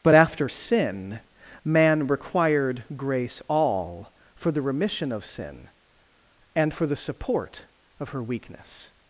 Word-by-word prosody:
But 160 -1 +9
after 155 -3 +7
sin 110 - -1 0.4
man 155 -2 +5
required 140 -4 +1
grace 135 -3 -3
all 95 - 0 0.2
for 165 - -1
the 150 -1 -1
remission 140 - -1
of 105 -3 -6
sin, 65 -3 -11 0.9
and 155 -1 +2
for 165 - -1
the 145 -1 -1
support - - -4 0.3
of - - -8
her 135 -3 -6
weakness. 120 -1 -9
140 Hz, 125 wpm, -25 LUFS, 120-155 Hz, 0.9 s, But